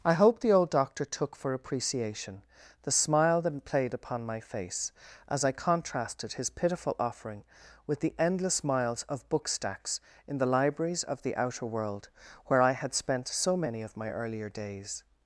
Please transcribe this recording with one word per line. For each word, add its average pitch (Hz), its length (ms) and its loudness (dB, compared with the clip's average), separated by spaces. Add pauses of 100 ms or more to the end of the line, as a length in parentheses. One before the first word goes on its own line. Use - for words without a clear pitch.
I 170 120 4
hope 220 240 6
the 226 120 4
old 185 200 6
doctor 139 340 2
took - 300 -4
for 135 180 -2
appreciation 117 880 -4 (380)
the 139 100 -4
smile 160 520 4
that 151 220 -2
played 131 280 0
upon 120 320 -6
my 113 140 -6
face - 520 -6 (360)
as 135 160 0
I 135 80 4
contrasted 139 840 -4
his - 160 -6
pitiful - 500 -2
offering 110 440 -4 (420)
with 147 140 -2
the - 180 -2
endless 180 460 0
miles 127 400 0
of - 260 -8
book 156 180 0
stacks - 540 -4 (260)
in 143 120 -4
the 127 100 4
libraries 147 540 2
of - 180 -4
the 131 140 -4
outer 123 320 -2
world 107 420 -4 (380)
where 127 160 6
I 127 80 6
had 131 240 -6
spent 131 320 -2
so - 280 0
many 113 280 -2
of 107 120 -12
my 110 140 -4
earlier 110 400 -4
days. 101 540 -8 (220)